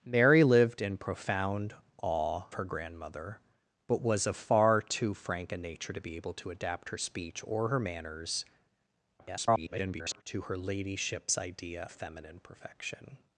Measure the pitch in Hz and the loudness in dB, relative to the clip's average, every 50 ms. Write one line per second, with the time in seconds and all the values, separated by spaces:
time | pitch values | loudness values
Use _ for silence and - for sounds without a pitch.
0 | _ 123 120 120 120 135 151 160 156 131 123 120 120 117 - - 107 101 98 - | _ 2 4 6 8 10 10 10 10 10 10 8 8 6 4 -4 -4 -4 -4 -4
1 | - - 90 - - - 101 95 95 98 101 104 104 107 - - _ _ _ - | -4 -6 -6 -4 -2 -2 0 0 0 0 0 -2 -4 -6 -8 -12 _ _ _ -6
2 | - 92 82 80 78 80 80 85 - - - - 98 90 92 80 80 82 85 82 | -2 -2 0 0 0 -2 -2 -4 -8 -8 -8 -8 -6 -6 -6 -6 -6 -8 -10 -12
3 | 80 78 71 73 80 95 107 - _ _ _ _ _ _ _ _ _ - 120 - | -12 -12 -10 -10 -12 -12 -12 -14 _ _ _ _ _ _ _ _ _ 0 0 0
4 | - 117 110 101 - 107 95 - - - 120 107 107 110 110 107 - - - - | 2 0 2 2 0 -2 -4 -6 0 4 6 6 8 6 6 4 2 -2 -4 -2
5 | 123 107 98 - - - 90 87 90 - - 90 85 85 80 - - - 98 98 | -2 -2 -2 -4 -6 -6 -6 -6 -6 -8 -8 -8 -8 -10 -8 -10 -10 -8 -8 -8
6 | - 85 80 82 - 90 87 - - 95 87 92 - 87 87 - - - - - | -8 -8 -10 -8 -8 -8 -10 -8 -10 -12 -10 -6 -6 -6 -6 -6 -8 -10 -8 -8
7 | - - _ 98 87 82 - - - - 110 107 113 113 135 131 110 90 85 82 | -8 -8 _ -8 -10 -8 -10 -12 -8 -4 -2 -2 0 0 0 0 0 -2 -4 -6
8 | 80 80 78 80 82 - - - - _ _ _ _ _ _ _ _ _ _ _ | -10 -10 -10 -10 -8 -6 -6 -6 -8 _ _ _ _ _ _ _ _ _ _ _
9 | _ _ _ _ - - 92 - - - - - 82 - - - 95 95 - 82 | _ _ _ _ -14 -12 -10 -2 2 2 2 2 2 -6 -4 -4 -4 -4 -4 -6
10 | 80 - - - _ - - 101 - - 95 92 92 98 98 98 98 98 98 95 | -6 -8 -8 -8 _ -8 -8 -8 -4 -4 -6 -4 -2 -4 -4 -4 -4 -6 -4 -4
11 | - - - 82 _ - - - 95 90 87 - 90 85 85 85 82 - - - | -4 -4 -6 -6 _ -4 -4 -2 -4 -8 -10 -10 -10 -10 -8 -8 -10 -12 -10 -12
12 | 92 82 80 80 78 78 82 90 _ - - _ - - - _ - - - - | -12 -10 -10 -14 -16 -16 -18 -18 _ -20 -20 _ -16 -16 -14 _ -10 -10 -10 -12
13 | - - - - _ _ _ | -16 -20 -20 -20 _ _ _